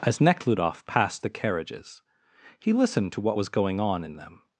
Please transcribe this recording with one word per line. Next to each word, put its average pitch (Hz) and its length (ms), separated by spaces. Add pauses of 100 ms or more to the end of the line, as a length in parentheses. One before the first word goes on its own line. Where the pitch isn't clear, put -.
As - 180
Nekhludoff 110 640
passed - 400
the 110 60
carriages - 720 (580)
he 220 140
listened 220 400
to - 80
what 107 180
was 101 140
going 98 300
on 95 240
in 76 120
them. - 260 (180)